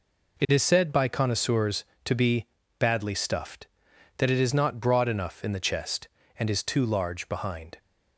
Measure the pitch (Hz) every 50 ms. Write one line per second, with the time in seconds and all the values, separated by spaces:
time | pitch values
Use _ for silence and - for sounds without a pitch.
0 | _ _ _ _ _ _ _ _ 147 - 143 135 - - 180 180 180 151 139 147
1 | 131 123 - - 135 123 120 - - - 120 113 107 104 104 - - _ _ _
2 | _ - 127 117 123 120 120 117 - _ _ _ _ _ _ _ 123 117 117 110
3 | 104 104 98 - - - - 85 78 - - - - _ _ _ _ _ _ -
4 | - _ _ - 135 127 131 127 131 120 131 147 143 143 120 117 107 123 123 123
5 | 123 120 110 101 92 85 - - - 107 101 95 - - 92 80 - - - -
6 | - - _ _ _ _ _ - 117 110 104 - - - - 143 127 110 107 98
7 | 90 87 87 87 - _ 90 - - 101 87 80 80 80 - - _ _ _ _
8 | _ _ _